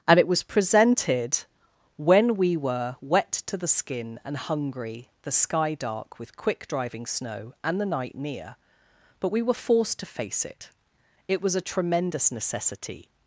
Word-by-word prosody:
And 170 +1 +10
it - - +6
was 180 -1 +2
presented 210 - +4 0.6
when 195 +10 +6
we 180 -3 +2
were 125 -3 -3
wet 175 +8 +2 0.2
to 195 - -4
the 175 -1 -6
skin 120 -6 -1
and 140 +1 -6
hungry, 130 -5 -6
the 145 - -7
sky 155 +3 +2
dark 110 -7 -8
with 115 0 -15
quick 215 -2 -3
driving 120 -5 -5
snow, 115 -1 -6
and 165 +5 -1
the 205 - -1
night 130 -10 -4
near. 140 0 -9 0.6
But 185 - -2
we 225 +2 +1
were 250 +1 +2
forced 230 -2 +1
to - - -8
face - - -3
it. - - -14 0.6
It 190 -1 -1
was 195 -2 +1
a - - +1
tremendous 175 -4 +1
necessity. 115 -4 -4
155 Hz, 165 wpm, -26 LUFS, 125-190 Hz, 0.6 s, And